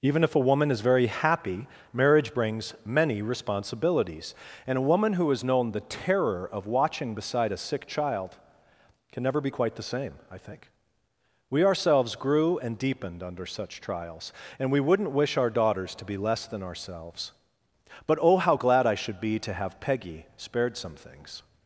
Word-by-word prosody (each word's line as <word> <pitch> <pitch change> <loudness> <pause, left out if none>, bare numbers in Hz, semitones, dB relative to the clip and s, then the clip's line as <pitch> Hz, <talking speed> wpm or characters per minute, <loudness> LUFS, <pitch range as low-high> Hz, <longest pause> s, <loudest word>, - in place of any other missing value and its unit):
Even 145 +4 +3
if 155 - +3
a 145 -4 +3
woman 140 +2 +4
is 120 -5 -1
very 125 +1 +5
happy, 120 - 0 0.3
marriage 145 +4 +5
brings 110 -1 -3
many 125 -3 +2
responsibilities, 105 - -2 0.3
and 130 0 -1
a 135 +5 +2
woman 215 +4 +3
who 175 -3 +1
has 125 -3 0
known 125 -3 +1
the 105 - -5
terror 185 - -1
of 100 -2 -8
watching 125 -1 0
beside 110 +1 -2
a - - -4
sick 145 -1 -5
child 140 - -4 0.7
can 125 - -8
never 135 +4 0
be 135 - -2
quite - - -2
the - - -11
same, - - -6 0.2
I - - -15
think. - - -19 0.8
We 150 +8 +4
ourselves 155 - +4
grew 155 +7 +2
and 115 -3 -7
deepened 110 -10 -4
under 90 0 -10
such - - -9
trials, 85 -1 -8 0.3
and 130 0 -1
we 140 0 +4
wouldn't 190 +7 +3
wish 145 +1 +1
our 125 -3 +3
daughters 110 -5 0
to - - -13
be 100 -1 -6
less 110 +3 -2
than 110 -3 -9
ourselves; 85 -2 -10 0.7
but, 155 - +3
oh, 175 +3 +7
how 175 -3 +4
glad 125 -1 +4
I 105 -3 +3
should 105 -3 -6
be 110 +1 -2
to 105 -3 -7
have 95 +1 -7
Peggy 95 - -4
spared 120 0 -3
some 80 -6 -9
things! - - -16
125 Hz, 180 wpm, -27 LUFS, 105-145 Hz, 0.8 s, oh